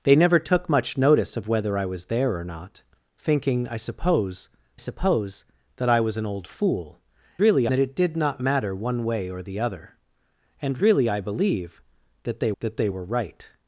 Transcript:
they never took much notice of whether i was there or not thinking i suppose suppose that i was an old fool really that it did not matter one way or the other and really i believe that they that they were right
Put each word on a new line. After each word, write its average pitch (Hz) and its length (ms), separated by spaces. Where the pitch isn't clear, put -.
they 139 120
never 165 240
took 175 300
much 139 280
notice 131 400
of 104 100
whether 107 300
i 98 80
was 92 200
there 120 300
or 85 80
not 85 380
thinking 131 480
i 120 100
suppose 110 720
suppose 117 680
that 123 120
i 117 120
was 110 160
an 110 100
old 101 200
fool 95 540
really 170 320
that 131 80
it 131 160
did 170 220
not 147 240
matter 127 340
one 117 300
way 110 240
or 92 120
the 95 180
other 107 360
and 139 200
really 175 280
i 104 120
believe 104 600
that 117 160
they 117 200
that 110 160
they 110 120
were 95 160
right 101 440